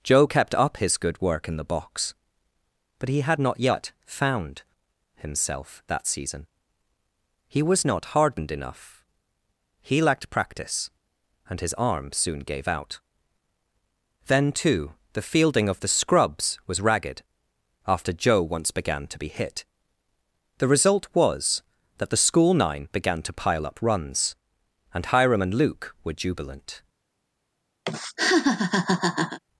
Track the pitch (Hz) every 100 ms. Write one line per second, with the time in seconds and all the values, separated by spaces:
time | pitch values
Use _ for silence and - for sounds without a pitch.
0 | - 139 147 147 - - 139 - 95 -
1 | 85 80 92 78 - 78 76 82 - -
2 | - - _ _ _ _ _ _ _ _
3 | 127 143 143 160 131 - 123 107 - _
4 | _ - 135 123 78 69 _ _ _ _
5 | _ _ 76 73 - 67 69 - - 78
6 | - - 69 73 76 _ _ _ _ _
7 | _ _ _ _ _ 139 151 185 143 92
8 | - 151 151 117 76 73 64 - - -
9 | _ _ _ _ _ _ _ _ - 143
10 | 160 135 - - - - - - - _
11 | _ _ _ _ _ 90 87 - 120 82
12 | 69 - 90 73 69 69 78 78 73 -
13 | _ _ _ _ _ _ _ _ _ _
14 | _ _ - 135 143 - 170 95 73 -
15 | _ - - 160 160 127 104 92 98 -
16 | - 175 98 76 - - - 90 107 107
17 | 76 65 _ _ _ _ _ _ - 92
18 | - 85 123 107 82 82 78 - - 73
19 | 71 - 76 - 90 - - _ _ _
20 | _ _ _ _ _ _ 127 139 196 202
21 | - 175 135 69 - - _ _ _ -
22 | 101 - - 165 170 180 87 71 76 98
23 | 92 82 - - 98 82 73 - 113 101
24 | 71 67 - - _ _ _ _ _ 87
25 | - 127 127 110 92 110 139 - - _
26 | 82 76 90 90 69 67 - - _ _
27 | _ _ _ _ _ _ _ _ - -
28 | - - - 359 277 - 190 196 180 185
29 | 170 - - - _